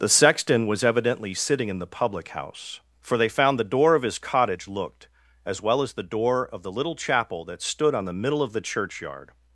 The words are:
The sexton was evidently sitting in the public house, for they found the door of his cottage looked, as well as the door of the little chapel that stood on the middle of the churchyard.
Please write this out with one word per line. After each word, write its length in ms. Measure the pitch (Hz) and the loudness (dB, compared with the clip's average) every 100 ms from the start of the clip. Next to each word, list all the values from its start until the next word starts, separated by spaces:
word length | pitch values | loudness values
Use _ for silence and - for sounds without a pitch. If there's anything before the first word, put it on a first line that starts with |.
The 80 | 104 | 4
sexton 560 | - 147 160 - 120 | 8 8 6 2 2
was 180 | 110 104 | 2 2
evidently 520 | 120 117 117 113 104 | 4 4 0 -2 -6
sitting 340 | 92 - 139 110 | -6 -2 -2 -2
in 80 | 92 | -6
the 80 | |
public 440 | 90 - 120 95 - | -8 -4 -4 -4 -10
house, 500 | - 69 - - - _ _ | -10 -10 -14 -16 -18 _ _
for 180 | - 120 | -4 0
they 100 | 113 | 2
found 300 | - 139 131 | 4 4 4
the 40 | |
door 300 | 104 127 160 | 0 4 4
of 80 | 156 | 4
his 160 | 120 - | 2 -6
cottage 500 | - 135 117 90 - | -2 2 2 0 -6
looked, 400 | 98 85 _ - _ _ _ | -8 -8 _ -20 _ _ _
as 160 | - 90 | -8 -4
well 220 | 107 131 | 0 0
as 100 | 127 | -2
the 80 | - | -6
door 480 | 92 110 117 127 - | -8 -2 0 0 -4
of 140 | 98 | -10
the 80 | 92 | -8
little 240 | 101 156 | -6 -6
chapel 500 | 156 - 127 113 87 | -6 -2 0 0 -8
that 160 | 85 90 | -10 -8
stood 320 | - - 151 | -8 0 0
on 120 | 127 | 0
the 60 | 95 | -4
middle 300 | 90 123 147 | -4 -2 -2
of 100 | 135 | -2
the 100 | 110 | -4
churchyard. 680 | - 117 95 - 80 69 69 _ _ | -4 -4 -4 -8 -12 -12 -18 _ _